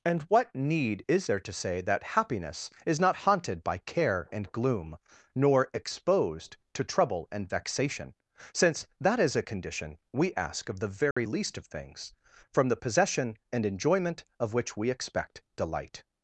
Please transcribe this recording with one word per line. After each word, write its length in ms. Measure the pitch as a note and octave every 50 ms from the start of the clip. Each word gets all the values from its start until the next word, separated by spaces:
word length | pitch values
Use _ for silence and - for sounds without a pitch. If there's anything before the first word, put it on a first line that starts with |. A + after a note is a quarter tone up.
| _
And 200 | E3+ F3 E3 D3
what 320 | - G3+ A#3 B3+ - -
need 500 | C3 C3+ D3 D#3+ D#3+ C3+ A2 G#2 F#2+ -
is 200 | - D#3 F#3+ F3+
there 160 | - G#2 G2
to 120 | - -
say 280 | F#2 - - G2 F2+ F2+
that 340 | F2+ G2+ G2 - - - -
happiness 560 | A3 A3 - C3+ G2 E2 D2 - - - - - - -
is 140 | F3 D#3+ D3
not 160 | F#3 F#3 E3+
haunted 480 | - - G3 G3+ F3+ - - F#2+ E2+ -
by 160 | E2+ E2+ F#2
care 500 | _ - - E3+ D#3+ B2 F#2+ F2+ - -
and 200 | - G#2+ G2+ -
gloom, 480 | - A2+ A#2+ C3+ B2 G2 D#2+ D#2 D#2 - _ _ - - _ _ _
nor 380 | C3 C#3 C#3+ C3+ C3 C3+ - -
exposed 800 | A2+ _ - - - _ E3+ G3 F#3+ B2 F2 D#2 E2 - - - _ _ _ _
to 80 | - -
trouble 440 | - - - - A2+ G2 E2+ D#2 _
and 180 | - G#2 G2 F2+
vexation, 640 | G2 F2+ - - - - C3+ C#3+ - - D2 C2+ - _ _ _ _ - - - _
since 340 | - F#3 E3+ D3+ - - _ _ _
that 200 | C3+ F#3 A#3+ B3
is 160 | F#3+ C#3 -
a 60 | A#2+
condition 560 | - - A2 F#2+ E2+ E2 D#2+ - E2 D2+ D2+ _ _ _ -
we 220 | B2 E3+ F#3+ -
ask 340 | - F2 C#2+ - - - -
of 100 | G#2 F#2+
the 140 | G#2+ G2+ G2
very 320 | - D3 C#3+ - B2 A#2
least 340 | G#2 B2+ G3+ G3+ - -
of 100 | G2 -
things, 460 | _ - D#2 C#2 C#2 - - - - - _ _ _ _ - - _ -
from 140 | D3 C3
the 100 | B2+ A#2
possession 600 | - - B2 G#2 E3+ - - - - C3 A#2 G#2+ _ _ _ -
and 120 | B2 G#2+
enjoyment 600 | G#2 G2 F#2 - D3 F3+ G3 F3+ F3 E3 - - _ _
of 160 | _ B2 G#2+ A2
which 220 | B2 A2+ - -
we 160 | G#2 G#2+ B2
expect 520 | B2+ - - - - E2+ E2 _ _ - _ _ _
delight? 480 | - F#2 E2 D#2+ D2 C#2 - - - _ _ _ _